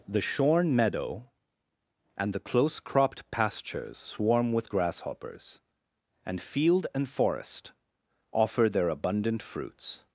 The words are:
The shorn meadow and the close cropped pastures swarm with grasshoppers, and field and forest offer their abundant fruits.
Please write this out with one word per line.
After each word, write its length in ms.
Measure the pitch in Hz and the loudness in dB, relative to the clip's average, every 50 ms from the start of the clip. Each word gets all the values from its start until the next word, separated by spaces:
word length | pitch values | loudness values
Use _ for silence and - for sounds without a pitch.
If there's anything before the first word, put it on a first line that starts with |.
| _ | _
The 140 | - 101 104 | 0 0 0
shorn 540 | 98 - - - 135 143 160 170 180 165 131 | 0 0 0 2 4 4 4 4 4 4 4
meadow 540 | 120 117 104 85 76 69 60 - 107 123 _ _ _ _ _ _ _ _ _ _ _ _ _ _ _ _ _ _ | 4 4 2 2 -2 -4 -4 -6 -8 -10 _ _ _ _ _ _ _ _ _ _ _ _ _ _ _ _ _ _
and 160 | - 98 104 95 | -4 -2 -2 -2
the 60 | 98 | -4
close 420 | _ - - 123 135 156 - - | _ 2 2 4 4 2 0 -6
cropped 500 | _ - - 139 135 131 - - - _ | _ 0 2 4 4 4 0 -8 -14 _
pastures 680 | - - 110 107 - - - - - 73 57 53 62 - | 0 0 0 0 0 -6 -12 -8 -8 -8 -8 -8 -12 -12
swarm 540 | - - - - 104 107 117 120 120 120 | -12 -12 -4 0 2 4 4 4 2 2
with 180 | 117 113 - | 0 -2 -2
grasshoppers, 920 | - - 95 87 87 82 - - - - _ 60 58 - - - - - - _ _ _ _ _ _ _ _ _ _ _ _ _ | 0 0 0 0 0 -2 -4 -8 -10 -10 _ -12 -14 -12 -14 -12 -12 -12 -12 _ _ _ _ _ _ _ _ _ _ _ _ _
and 160 | - 92 90 | -6 -6 -6
field 460 | - - - 143 151 165 175 185 175 - - | -8 -4 -2 2 4 4 4 4 0 -2 -2
and 140 | 135 139 | -4 -4
forest 640 | - - - 120 98 76 57 - - - - - - _ _ _ _ _ _ _ _ _ _ _ _ | -2 0 2 2 2 2 -2 -6 -8 -10 -10 -10 -14 _ _ _ _ _ _ _ _ _ _ _ _
offer 380 | - 110 110 110 - - 117 107 | 0 2 2 2 4 2 2 4
their 180 | 98 98 87 85 | 4 2 2 2
abundant 540 | 78 73 - 90 101 104 104 113 113 110 | 0 0 -2 -2 0 0 0 -2 -2 -4
fruits. 600 | - - - 78 67 - _ _ - - - - _ _ | -8 -10 -8 -8 -8 -8 _ _ -12 -12 -12 -12 _ _